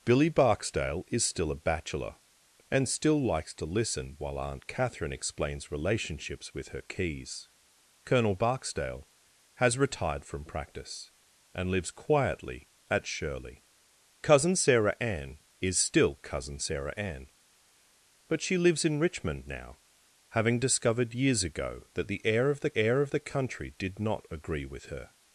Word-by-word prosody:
Billy 130 +7 +6
Barksdale 155 - +2
is - - +2
still 75 - +1
a 70 +2 -7
bachelor, - - -3 0.6
and 135 -3 +3
still 155 -2 +3
likes 80 -9 -1
to - - -7
listen 65 +1 -2
while 70 -1 -6
Aunt 70 -1 -8
Catherine - - -3
explains 70 0 -4
relationships 75 +1 -3
with - - -9
her - - -9
keys. 75 -8 -6 0.5
Colonel 115 -6 +4
Barksdale 115 - -2 0.5
has 125 0 +4
retired 140 0 -1
from 70 - -10
practice, 80 - -10 0.4
and 90 0 -3
lives 95 -2 -1
quietly 130 - 0 0.2
at - - +1
Shirley. - - -6 0.6
Cousin 160 +5 +7
Sarah 110 - +5
Ann 85 - -4 0.2
is 95 -1 0
still - - +5
Cousin 70 -1 -8
Sarah 70 0 -3
Ann, 80 -11 -6 1.0
but 160 -1 -1
she 190 - +2
lives 175 -3 +5
in 155 -3 +2
Richmond 75 - -1
now, 65 -2 -11 0.5
having 115 +1 +3
discovered 125 -2 +3
years 125 -4 +3
ago - - -6
that - - -3
the 100 - -5
air 115 +5 +4
of 145 0 -1
the 150 - 0
air 115 +5 +4
of 145 -1 -1
the 150 - 0
country 115 - -5
did 95 +2 -5
not 105 -1 -2
agree 75 -2 -6
with 70 - -13
her. - - -11
105 Hz, 145 wpm, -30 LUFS, -, 1.0 s, Cousin